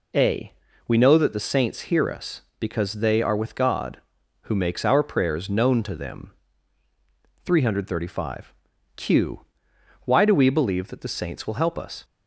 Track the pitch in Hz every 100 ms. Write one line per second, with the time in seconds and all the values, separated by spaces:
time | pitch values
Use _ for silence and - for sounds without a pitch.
0 | _ 139 120 - - _ _ _ - 113
1 | 127 156 151 104 - 139 120 - - 165
2 | - - - - _ _ 110 - 101 107
3 | 110 110 85 107 110 - 127 85 64 -
4 | _ _ _ _ - 104 87 - 110 139
5 | 147 - 87 78 95 104 127 123 107 80
6 | 67 50 - _ _ _ _ _ _ _
7 | _ _ _ _ - 175 123 98 95 85
8 | 87 - 76 50 - _ _ _ _ -
9 | - 156 82 55 _ _ _ _ _ _
10 | - 131 208 175 131 143 117 92 92 -
11 | 98 - 85 80 - 110 165 - - -
12 | - _